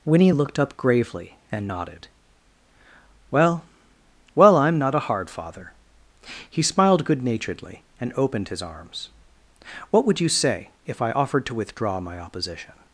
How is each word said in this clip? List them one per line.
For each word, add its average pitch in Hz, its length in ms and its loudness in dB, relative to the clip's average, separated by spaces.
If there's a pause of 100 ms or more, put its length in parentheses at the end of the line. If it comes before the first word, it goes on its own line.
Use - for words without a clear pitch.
Winnie 175 280 6
looked 147 300 0
up 143 180 -2
gravely 120 600 0 (140)
and 104 180 -6
nodded. 87 400 -10 (1200)
"Well, 165 340 2 (720)
well, 190 200 8
I'm 156 240 2
not 135 160 0
a 147 60 0
hard 95 280 -4
father." 85 440 -14 (760)
He 165 140 -2
smiled 190 420 4
good 135 180 0
naturedly 110 600 -6 (160)
and 123 160 -6
opened 131 340 -2
his 90 140 -10
arms. 82 460 -14 (840)
"What 226 140 4
would 202 160 2
you 165 80 0
say 113 420 -2 (140)
if - 160 -8
I 113 100 0
offered 139 360 0
to 123 80 -8
withdraw 104 440 -4
my 87 200 -10
opposition?" 87 560 -12 (180)